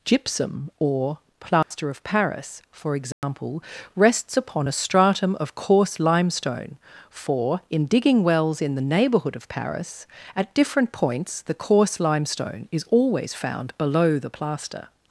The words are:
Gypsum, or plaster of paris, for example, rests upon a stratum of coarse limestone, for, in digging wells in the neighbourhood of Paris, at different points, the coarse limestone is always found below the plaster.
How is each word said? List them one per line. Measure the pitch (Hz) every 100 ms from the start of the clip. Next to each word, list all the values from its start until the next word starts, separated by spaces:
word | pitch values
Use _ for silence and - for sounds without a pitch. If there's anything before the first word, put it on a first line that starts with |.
Gypsum, | - 262 - - - 127 143 _
or | 147 135 131 151 _ _
plaster | - 170 151 - 147
of | 135
paris, | - 208 190 - - - _
for | - 156
example, | 143 123 - 139 135 123 156 - - -
rests | - 214 240 - 262
upon | 254 156 139
a |
stratum | - - 190 190 190 185 196
of | 151
coarse | - - 196 196 -
limestone, | 160 170 180 - 139 120 - 135 - - -
for, | - - 131 120 175 _
in | 160
digging | 147 240 277 247
wells | 170 160 160 151
in | 151
the | 135
neighbourhood | 135 165 262 226 147 123
of | -
Paris, | - - - 170 - - - -
at | - 208
different | - 285 285 240
points, | - 147 123 185 -
the | -
coarse | 151 - 208 208 -
limestone | 165 151 151 - - 107 -
is | 160 -
always | 233 262 170 -
found | - 131 131 127 -
below | 147 151 170 147
the | 123
plaster. | - 151 147 - - - _ _